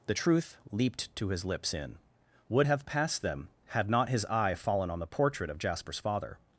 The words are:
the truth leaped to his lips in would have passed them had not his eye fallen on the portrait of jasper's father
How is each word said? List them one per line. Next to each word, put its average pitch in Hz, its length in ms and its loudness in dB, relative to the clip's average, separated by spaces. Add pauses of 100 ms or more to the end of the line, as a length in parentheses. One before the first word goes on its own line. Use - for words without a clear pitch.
the 107 80 2
truth 165 440 2 (140)
leaped 113 440 0
to 101 140 -2
his 90 160 -2
lips - 280 -2
in 69 240 -6 (520)
would 139 180 6
have 143 200 2
passed 151 380 -2
them 73 260 -4 (180)
had 104 220 0
not 120 200 4
his 117 180 0
eye 104 280 2
fallen 95 360 0
on 85 80 -4
the 82 80 -4
portrait 139 440 0
of 76 80 -6
jasper's - 400 -4
father 104 400 -4 (200)